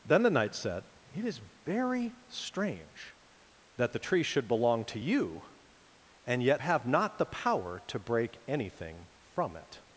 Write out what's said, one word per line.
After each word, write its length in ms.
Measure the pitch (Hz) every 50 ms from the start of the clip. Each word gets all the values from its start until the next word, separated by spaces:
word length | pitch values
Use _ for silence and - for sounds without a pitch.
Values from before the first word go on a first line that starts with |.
| _
Then 200 | 113 147 190 240
the 80 | 233
knight 240 | 170 120 107 104 -
said, 300 | - - 107 87 92 - - - - - - -
'It 120 | 175 226
is 160 | 240 160 117 104 95 - - -
very 480 | - 185 233 254 254 254 247 240 226 - - -
strange 880 | - - - - - - 185 202 196 113 85 78 73 - - - - - - - - - - - - _ - - - -
that 160 | - 120 117 -
the 60 | 113
tree 240 | - - 190 180 156
should 240 | - - 147 123
belong 380 | 101 120 113 120 120 117 113 110
to 140 | - -
you, 460 | 110 110 156 254 285 151 90 80 82 - - - - - - - - - - - - - - - - -
and 180 | 123 123 123
yet 200 | 123 131 143
have 280 | 147 127 175 170 147 117
not 320 | 123 135 165 214 - -
the 80 | - 170
power 560 | - - - - 240 226 123 92 90 87 90 -
to 100 | - -
break 400 | 113 95 - 117 117 117 113 - - -
anything 600 | - 139 147 110 92 - - 90 80 80 87 87 - - - - - -
from 220 | - 170 107 82
it! 260 | 82 78 - - - - - -